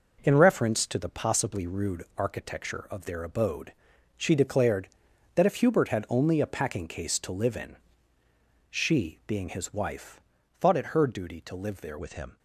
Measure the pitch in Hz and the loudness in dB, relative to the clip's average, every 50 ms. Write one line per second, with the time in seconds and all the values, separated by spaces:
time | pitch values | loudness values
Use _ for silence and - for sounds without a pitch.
0 | _ _ _ _ - 151 143 143 165 190 - - 123 110 110 - - - - - | _ _ _ _ 2 4 8 8 8 8 8 4 0 0 0 -2 -2 -2 -4 -6
1 | - - _ - - 113 110 - - 98 - 101 90 87 92 98 101 101 90 82 | -6 -6 _ -2 0 0 2 2 0 -2 -4 -4 -6 -4 -4 -2 -2 -2 -4 -6
2 | - _ _ - 98 101 - 110 - - - - - - - 87 - - - 98 | -10 _ _ -4 -4 -2 -4 -8 -10 -8 -12 -10 -8 -10 -10 -10 -10 -10 -12 -10
3 | - 92 85 85 82 85 - 113 113 95 - - - - _ _ _ _ _ _ | -8 -8 -8 -6 -8 -6 0 0 0 0 0 -6 -10 -14 _ _ _ _ _ _
4 | _ _ _ _ - - 165 139 135 135 - 139 123 120 104 95 95 - _ _ | _ _ _ _ 0 2 4 4 4 2 4 2 4 4 2 0 -4 -10 _ _
5 | _ _ _ _ _ _ _ 165 180 202 - - 240 247 226 185 135 - 127 110 | _ _ _ _ _ _ _ 2 2 2 2 2 2 4 4 4 2 2 0 -2
6 | 104 - 123 123 143 160 165 151 127 - - - 139 123 - 104 85 80 - - | -2 0 0 2 4 4 2 2 0 -2 -2 -4 -4 -2 -2 -6 -8 -8 -8 -8
7 | 85 78 - - - - 92 95 110 123 110 - 60 - - - _ _ _ _ | -6 -4 -6 -6 -6 -6 -4 -2 -2 -2 -2 -2 -12 -12 -16 -20 _ _ _ _
8 | _ _ _ _ _ _ _ _ _ _ _ _ _ _ - - - - 165 135 | _ _ _ _ _ _ _ _ _ _ _ _ _ _ -6 -4 0 2 2 2
9 | 90 78 - _ _ - 107 101 92 82 - 95 - - - 104 98 80 71 - | 2 -2 -10 _ _ -6 -4 -4 -4 -6 -8 -8 -8 -6 -6 -4 -4 -4 -6 -10
10 | - - - - _ _ _ _ _ _ _ _ - 175 190 - 117 - - 160 | -14 -18 -20 -20 _ _ _ _ _ _ _ _ 4 4 4 4 -2 0 2 2
11 | 151 127 104 104 90 85 85 80 _ - 95 90 95 107 98 - - 80 76 78 | 2 2 0 -6 -8 -8 -10 -12 _ -12 -10 -6 -6 -6 -6 -6 -10 -12 -8 -8
12 | 82 73 - 87 69 64 - _ | -10 -10 -10 -12 -12 -12 -14 _